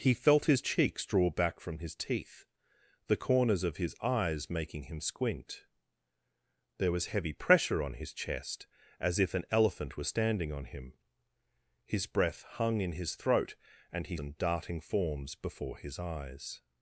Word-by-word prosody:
He 125 - +7
felt 150 +4 +6
his 145 -6 +5
cheeks - - +2
draw 90 -2 +4
back 85 +1 0
from 80 -2 -7
his 80 -1 -6
teeth, - - -4 0.6
the - - +5
corners 120 -8 +3
of 85 -3 -2
his 85 -2 -2
eyes 90 - 0
making 80 -4 -4
him 75 +4 -9
squint. - - -3 1.1
There 90 -2 +2
was 90 -1 0
heavy 85 -8 -2
pressure 75 - +5
on 70 -3 -5
his - - -8
chest, - - -5 0.3
as 90 +2 +1
if 95 -1 +3
an 90 - 0
elephant 110 -2 +2
were 75 0 -2
standing 105 -9 +1
on 70 -1 -7
him. 65 -2 -11 0.9
His - - -1
breath - - +1
hung 115 -2 -1
in 90 -3 -1
his 85 -1 -3
throat - - +2 0.3
and 85 0 -4
he 90 - -4
and 70 0 -8
darting 85 -1 -1
forms 75 -5 -2
before - - -7
his 70 +2 -9
eyes. 70 -8 -7
85 Hz, 165 wpm, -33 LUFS, 75-100 Hz, 1.1 s, He